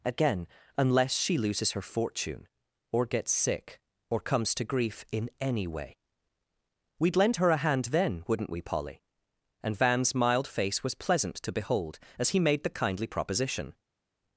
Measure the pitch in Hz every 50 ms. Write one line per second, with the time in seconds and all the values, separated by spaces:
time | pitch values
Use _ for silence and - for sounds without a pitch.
0 | - 123 123 - 156 139 110 90 85 - - - - - _ - 139 127 123 127
1 | 127 131 - - - - 185 143 107 104 104 - 110 - - 101 - - - 117
2 | 113 - _ - - 85 69 50 50 _ _ _ _ _ _ _ _ _ - 117
3 | 123 117 - 113 - - - - - 127 101 - _ - - - _ _ _ _
4 | _ _ 117 110 - - 143 120 113 107 - - 120 - 139 127 120 110 - -
5 | - _ - 110 110 120 _ _ 135 135 123 110 95 87 78 76 71 67 - _
6 | _ _ _ _ _ _ _ _ _ _ _ _ _ _ _ _ _ _ _ _
7 | 156 180 - 180 196 226 240 170 185 175 160 143 139 160 139 131 123 120 135 165
8 | 190 151 92 82 85 - 113 101 107 - 85 87 - - - 78 71 71 69 -
9 | _ _ _ _ _ _ _ _ _ _ _ _ - 110 107 95 131 123 123 123
10 | 127 - - 127 120 120 123 127 135 - - - 101 98 - - - 131 - _
11 | - - 180 160 - 90 - - - - 92 107 - - 131 104 85 78 - -
12 | - - - - 123 - - 190 175 151 147 147 - 160 - - 127 104 95 92
13 | 113 - - 85 78 - 95 98 131 135 - - 73 65 - _ _ _ _ _
14 | _ _ _ _ _ _ _